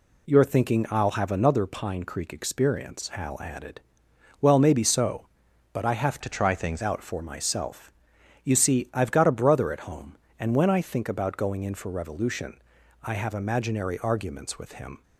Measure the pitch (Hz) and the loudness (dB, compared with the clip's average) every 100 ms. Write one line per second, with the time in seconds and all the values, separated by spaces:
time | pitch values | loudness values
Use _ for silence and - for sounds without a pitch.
0 | _ _ - 143 139 135 120 113 110 110 | _ _ 4 6 8 4 4 2 2 2
1 | 101 113 98 95 131 131 95 - 104 92 | 2 2 -2 2 4 2 -2 -4 -6 -6
2 | 90 101 82 - - - 139 90 71 - | -6 -8 -8 -8 -8 -2 0 0 -8 -12
3 | - - 76 67 90 71 73 - _ _ | -12 -8 -8 -8 -10 -12 -14 -16 _ _
4 | _ _ _ _ 143 139 147 139 110 - | _ _ _ _ 4 8 6 6 2 2
5 | 117 - _ _ _ _ _ 101 113 110 | 0 -4 _ _ _ _ _ -4 -2 0
6 | 135 - - - 98 92 87 82 107 - | -2 -4 -10 0 0 2 -4 -4 -4 -4
7 | - 87 80 71 - 107 69 - - _ | -6 -8 -8 -6 -4 -4 -6 -8 -20 _
8 | _ _ _ _ - 131 - 127 - 127 | _ _ _ _ 0 2 4 2 0 0
9 | 123 156 160 113 127 147 85 73 - 76 | 2 6 4 6 4 4 2 -4 -10 -12
10 | 71 - _ _ 113 123 185 190 - 127 | -14 -20 _ _ 0 2 2 2 0 -4
11 | 110 101 95 - 101 98 98 95 98 90 | -4 -2 -4 -2 -4 -2 -6 -6 -6 -6
12 | 82 78 120 - 78 - _ _ _ _ | -8 -4 -4 -4 -10 -14 _ _ _ _
13 | - 107 110 104 101 120 113 107 92 87 | -8 -4 -4 -4 -2 -2 0 -2 -2 -2
14 | 113 117 95 71 69 - - - 65 69 | 0 -2 -2 -10 -12 -12 -14 -14 -14 -14
15 | _ | _